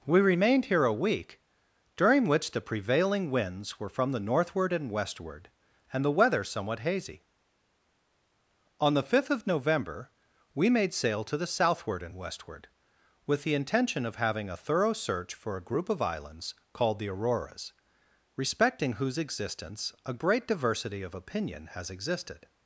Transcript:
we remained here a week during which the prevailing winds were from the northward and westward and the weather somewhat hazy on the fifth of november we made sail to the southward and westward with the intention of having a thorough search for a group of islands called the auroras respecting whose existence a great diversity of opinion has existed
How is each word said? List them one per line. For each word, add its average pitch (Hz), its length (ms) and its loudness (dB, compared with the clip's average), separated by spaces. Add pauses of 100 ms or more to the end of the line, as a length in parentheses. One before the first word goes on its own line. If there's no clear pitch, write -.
we 165 120 8
remained 202 460 6
here 170 180 4
a 117 100 4
week 131 480 -2 (540)
during 240 320 6
which 151 240 2
the 117 100 -2
prevailing 156 680 0
winds 101 500 -2
were 104 100 -6
from 131 240 0
the 120 60 -2
northward 170 540 0
and 156 160 -4
westward 87 640 -6 (420)
and 131 100 0
the 147 140 2
weather 190 260 4
somewhat 107 360 -4
hazy 151 420 -6 (1600)
on 147 160 4
the 139 80 4
fifth 269 260 2
of 262 160 -2
november 131 680 -2 (440)
we 170 160 4
made 104 240 2
sail 110 300 0
to - 120 -4
the 165 80 -2
southward 165 560 0
and 85 140 -12
westward 85 520 -12 (600)
with 143 160 0
the 156 100 0
intention 147 500 2
of 117 120 -2
having 107 340 0
a 87 80 -6
thorough 190 360 0
search 90 420 -4
for 104 200 -8
a 92 140 -10
group 165 180 -2
of 185 140 -2
islands 80 540 -6 (180)
called 110 240 2
the 104 100 -4
auroras 101 640 -4 (640)
respecting 151 580 0
whose 131 260 -2
existence 104 720 -8 (100)
a 127 120 -6
great 208 320 0
diversity 113 560 -2
of 90 100 -8
opinion 92 540 -8
has 90 240 -10
existed 110 560 -8 (180)